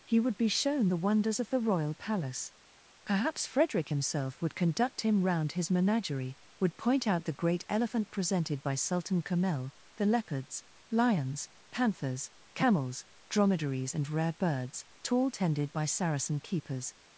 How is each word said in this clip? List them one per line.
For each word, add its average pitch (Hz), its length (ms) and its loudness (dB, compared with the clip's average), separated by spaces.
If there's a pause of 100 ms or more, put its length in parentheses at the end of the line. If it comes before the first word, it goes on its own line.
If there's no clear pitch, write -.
He 226 140 4
would 226 180 0
be 226 100 2
shown 269 420 2
the 175 120 2
wonders 214 380 2
of 240 100 -4
the 262 100 0
royal 175 340 2
palace. 160 600 -4 (520)
Perhaps 208 400 -2
Frederick 254 440 0
himself 139 540 -2
would 160 140 -2
conduct 185 460 0
him 214 200 2
round 170 320 0
his 180 180 -2
menagerie, 180 680 0 (220)
would 180 180 0
point 247 300 0
out 170 180 0
the 156 80 -2
great 170 360 0
elephant 220 420 -2
presented 170 520 -2
by 139 120 0
Sultan 180 480 -2
Kamel, 170 500 0 (220)
the 208 100 -2
leopards, 202 580 -2 (280)
lions, 185 580 0 (220)
panthers, 147 600 -2 (240)
camels, 156 500 2 (240)
dromedaries 151 640 2
and 147 140 0
rare 160 240 0
birds, 139 520 -2 (180)
tall 254 280 2
tended 147 400 0
by 151 140 -2
Saracen 147 560 -2
keepers. 135 540 -6 (240)